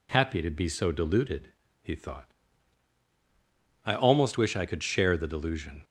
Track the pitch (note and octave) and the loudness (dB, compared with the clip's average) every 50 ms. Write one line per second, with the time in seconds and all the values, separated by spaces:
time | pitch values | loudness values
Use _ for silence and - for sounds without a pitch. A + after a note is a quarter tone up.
0 | _ - - C3 C3+ - - F2+ D#2+ E2+ D#2 E2 F2+ D#2+ - - G#2 F2 D#2+ E2 | _ 2 2 2 2 2 -2 -4 -4 -4 -2 -2 -4 -4 -2 -2 -2 -2 0 -2
1 | E2 D#2 F#2 A2+ C#3+ - D#2 B1+ - - _ _ _ _ _ _ _ - D#2+ - | -2 0 2 0 0 -2 -6 -10 -10 -16 _ _ _ _ _ _ _ -10 -10 -10
2 | - - - - - _ _ _ _ _ _ _ _ _ _ _ _ _ _ _ | -10 -14 -14 -14 -18 _ _ _ _ _ _ _ _ _ _ _ _ _ _ _
3 | _ _ _ _ _ _ _ _ _ _ _ _ _ _ _ _ _ A2 G#2 - | _ _ _ _ _ _ _ _ _ _ _ _ _ _ _ _ _ -4 0 4
4 | C3+ B2 C#3 D3 C#3 A#2+ - - A2+ G#2 - G2 F2+ - - E2 - - - - | 6 6 6 6 4 2 2 0 0 0 0 -4 -4 -4 -4 -6 -6 -2 0 2
5 | F#2+ F#2 F2+ D#2+ D#2+ D#2 D#2+ D#2 D2+ E2 E2 D2+ D2 D2 C#2+ D2 - _ | 4 4 2 2 -2 -4 -6 -6 -4 -4 -6 -6 -8 -12 -16 -18 -20 _